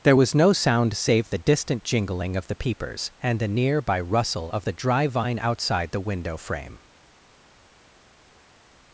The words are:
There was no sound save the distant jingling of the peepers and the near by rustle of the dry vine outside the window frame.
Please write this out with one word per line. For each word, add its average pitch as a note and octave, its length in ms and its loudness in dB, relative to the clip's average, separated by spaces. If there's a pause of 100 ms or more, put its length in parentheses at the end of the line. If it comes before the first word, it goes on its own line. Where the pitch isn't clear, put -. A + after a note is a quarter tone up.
There C#3 120 8
was C3 200 6
no E3+ 200 6
sound A#2 420 2
save A2+ 340 2
the A#2+ 100 -4
distant D3 440 0
jingling F#2 540 -2
of F#2 100 -6
the - 80 -4
peepers - 560 -6 (100)
and A#2+ 180 0
the A2 100 0
near C3 320 0
by G2 180 0
rustle F2 520 -2
of G#2 160 -4
the G2 80 -4
dry B2+ 340 0
vine B2 320 -2
outside G#2+ 520 -2
the G2+ 100 -4
window F2+ 340 -4
frame. C2+ 440 -10 (2250)